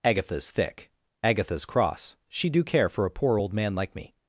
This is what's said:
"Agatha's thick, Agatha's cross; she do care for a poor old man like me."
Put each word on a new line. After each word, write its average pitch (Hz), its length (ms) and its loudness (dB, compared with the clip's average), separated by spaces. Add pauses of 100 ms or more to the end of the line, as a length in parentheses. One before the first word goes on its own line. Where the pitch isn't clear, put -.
"Agatha's 95 480 0
thick, - 380 -4 (340)
Agatha's 101 420 0
cross; - 500 -2 (120)
she - 220 -2
do 165 140 2
care 131 260 2
for - 160 0
a 90 60 -2
poor 123 260 0
old 101 160 -2
man 107 240 -2
like 95 180 -4
me." - 200 -14 (140)